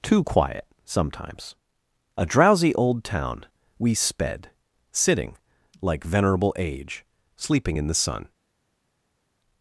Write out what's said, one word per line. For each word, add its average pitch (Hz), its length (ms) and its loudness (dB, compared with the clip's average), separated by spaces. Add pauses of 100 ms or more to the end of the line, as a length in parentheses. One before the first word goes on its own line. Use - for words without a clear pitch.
Too 208 200 4
quiet, 69 440 0 (180)
sometimes; - 680 -6 (600)
a 95 100 0
drowsy 170 500 4
old 123 280 0
town, 65 420 -6 (320)
we 117 160 2
sped, - 560 -4 (420)
sitting 104 440 0 (460)
like 82 220 -2
venerable 98 540 2
age 69 480 -8 (300)
sleeping 107 420 0
in 76 120 -2
the 82 60 -2
sun. 52 340 -4 (1300)